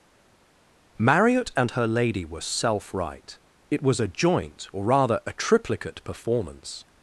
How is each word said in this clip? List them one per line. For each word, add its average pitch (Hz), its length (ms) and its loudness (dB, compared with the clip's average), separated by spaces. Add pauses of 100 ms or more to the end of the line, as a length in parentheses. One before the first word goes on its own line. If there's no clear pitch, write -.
(960)
Marriott 214 580 4
and 123 160 2
her 117 160 0
lady 113 360 0
were 80 160 -12
self - 540 -4
right. 80 440 -8 (320)
It 147 120 -2
was 131 180 2
a 113 60 2
joint, 104 680 -2
or 98 120 -6
rather 131 420 2
a - 60 -6
triplicate - 720 -2
performance. 90 800 -6 (180)